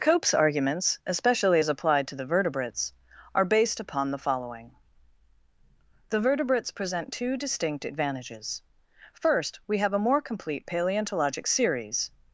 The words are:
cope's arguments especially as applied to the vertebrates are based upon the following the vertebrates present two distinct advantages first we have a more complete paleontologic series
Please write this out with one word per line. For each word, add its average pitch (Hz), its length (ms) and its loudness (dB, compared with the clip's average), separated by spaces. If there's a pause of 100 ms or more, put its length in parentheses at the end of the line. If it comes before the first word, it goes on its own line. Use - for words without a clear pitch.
cope's 330 320 4
arguments 151 720 2
especially 185 540 4
as 156 100 4
applied 147 400 2
to 143 80 -10
the 131 80 -6
vertebrates 139 720 -2 (420)
are 190 80 4
based 220 380 2
upon 139 300 -2
the 139 60 -4
following 120 560 -4 (1300)
the 214 140 0
vertebrates 262 500 0
present 180 400 -6
two 254 240 -4
distinct 170 480 -4
advantages 131 800 -6 (500)
first 240 560 0
we 208 120 0
have 202 120 2
a 202 80 0
more 254 220 2
complete 160 440 -6
paleontologic 180 800 -2
series 123 680 -2 (220)